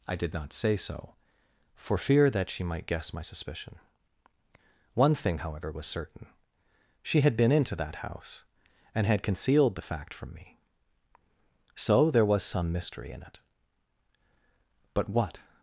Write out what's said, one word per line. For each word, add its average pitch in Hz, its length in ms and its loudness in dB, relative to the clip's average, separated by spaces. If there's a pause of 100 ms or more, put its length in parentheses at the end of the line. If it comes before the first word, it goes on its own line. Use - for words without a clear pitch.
I 98 80 -2
did 87 180 -4
not 78 200 -6
say 107 240 0
so, - 380 -6 (600)
for - 220 -4
fear 143 320 4
that 104 200 -2
she - 140 -8
might 85 220 -4
guess - 280 -4
my 82 80 -8
suspicion. - 560 -8 (1160)
One 147 200 4
thing, 85 260 -2
however, 78 320 -8
was 78 160 -6
certain; - 400 -6 (760)
she - 180 2
had 131 160 4
been 120 160 6
into 135 240 2
that 76 200 -6
house, - 480 -12 (500)
and 107 120 2
had 107 160 2
concealed 131 520 4
the - 80 -8
fact - 320 -12
from 67 200 -14
me, - 220 -20 (1160)
so 135 360 4
there 120 140 6
was 104 180 4
some 85 300 0
mystery 85 380 -6
in 64 120 -14
it. - 160 -20 (1600)
But - 140 0
what? 104 300 -2 (240)